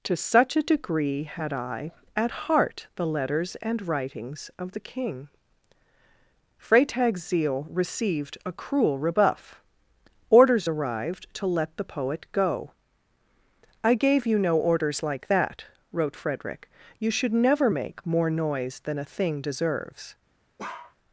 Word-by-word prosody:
To 180 - -1
such 245 - +5
a 310 - +3
degree 160 - 0
had 155 -1 -6
I 135 +5 -6 0.2
at 225 +2 +1
heart 310 -3 0
the 175 - -2
letters 155 +3 -2
and 225 -3 -4
writings 135 -3 -5
of 180 0 -8
the 215 - -7
king." 210 - -7 1.3
Freytag's 235 -5 +3
zeal 150 -5 -1
received 180 -4 -2
a 185 - -5
cruel 195 - 0
rebuff: 170 +8 +1 0.7
orders 235 -4 +9
arrived 150 0 -3
to 195 - -4
let 160 -3 -1
the 200 - -5
poet 145 -1 -5
go. 195 -2 -1 1.1
"I 230 +2 +5
gave 275 +2 +3
you 220 -2 +2
no 170 -4 +3
orders 160 -3 +1
like 145 -4 -4
that," 195 -2 +1 0.3
wrote - - -2
Frederick, - - -7 0.3
"you 225 0 0
should 245 0 0
never 255 +3 +4
make 200 - -4
more 165 -1 +1
noise 145 -6 -3
than 150 -1 -4
a 140 - -9
thing 160 -8 -2
deserves. 150 +3 -4
170 Hz, 135 wpm, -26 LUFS, 150-225 Hz, 1.3 s, orders